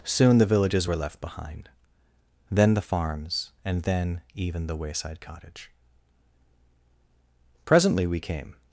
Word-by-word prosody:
Soon 125 -3 +5
the 110 - +7
villages 95 -3 +2
were 85 -1 -2
left 75 -1 -7
behind, - - -13 0.8
then 105 +2 +5
the 100 -6 -3
farms, 80 -3 -4
and 90 -3 -3
then 90 -2 -3
even 85 -4 -6
the 80 -1 -6
wayside 80 +1 -7
cottage. - - -17 1.9
Presently 165 - +5
we 85 -1 -3
came 80 -5 -10
90 Hz, 125 wpm, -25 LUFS, 80-100 Hz, 1.9 s, the